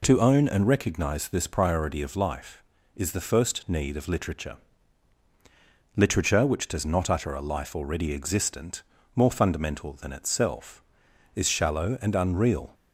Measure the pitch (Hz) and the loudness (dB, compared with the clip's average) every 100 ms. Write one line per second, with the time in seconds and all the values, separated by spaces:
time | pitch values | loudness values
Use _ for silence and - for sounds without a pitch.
0 | - 127 117 139 147 98 101 135 - 82 | 6 6 8 6 4 2 4 2 0 -4
1 | 73 73 - 92 - - 92 82 78 73 | -4 -4 -4 -4 -2 0 2 2 -2 -4
2 | 71 98 95 - - - _ _ _ - | -6 -2 -2 -4 -14 -20 _ _ _ -6
3 | 87 92 - 110 120 - - 82 71 73 | -4 -4 2 2 2 -4 -2 -2 -2 -6
4 | 71 82 - - 69 57 _ _ _ _ | -4 -4 -4 -10 -12 -14 _ _ _ _
5 | _ _ _ _ - _ _ _ _ - | _ _ _ _ -20 _ _ _ _ 2
6 | 101 - 82 104 139 110 - 87 78 87 | 4 4 4 4 4 0 -4 -6 0 0
7 | 87 80 76 69 73 73 - 85 71 82 | 0 -2 -2 -8 -6 -6 -6 -8 -6 -4
8 | 82 71 78 98 - - 82 - _ _ | -4 -4 -2 -2 -2 -6 -12 -14 _ _
9 | _ - 123 - 101 76 78 73 73 71 | _ 2 2 4 2 2 -2 -4 -10 -12
10 | 71 69 - - 113 - - - _ _ | -12 -10 -6 0 0 -2 -14 -20 _ _
11 | _ _ _ - 90 - 80 78 85 127 | _ _ _ -4 -2 2 0 0 -2 -2
12 | 101 98 92 90 120 90 - _ _ | 0 0 0 2 2 2 -4 _ _